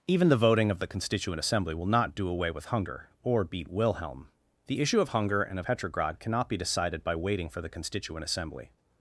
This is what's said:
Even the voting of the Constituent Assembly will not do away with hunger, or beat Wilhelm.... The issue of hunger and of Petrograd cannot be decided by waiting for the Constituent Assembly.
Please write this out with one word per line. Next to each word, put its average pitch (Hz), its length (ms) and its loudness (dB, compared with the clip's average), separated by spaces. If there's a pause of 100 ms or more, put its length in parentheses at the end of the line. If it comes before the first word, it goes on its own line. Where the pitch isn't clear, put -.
Even 180 220 6
the 139 80 8
voting 110 340 6
of 92 80 -2
the 92 80 -4
Constituent 95 520 -4
Assembly 85 360 0
will 85 100 -4
not 104 300 2
do 98 120 -2
away 87 220 0
with 78 160 -8
hunger, 85 440 -4 (140)
or 120 200 2
beat 82 240 -6
Wilhelm.... 87 640 -2 (360)
The 139 160 -2
issue 147 180 4
of 175 100 2
hunger 104 340 2
and 95 160 -4
of 87 80 -6
Petrograd 85 600 -2
cannot 113 280 -2
be 110 80 -2
decided 87 480 -2
by 85 120 -2
waiting 87 340 -2
for 87 100 -8
the 80 80 -8
Constituent 80 560 -8
Assembly. 71 480 -8 (280)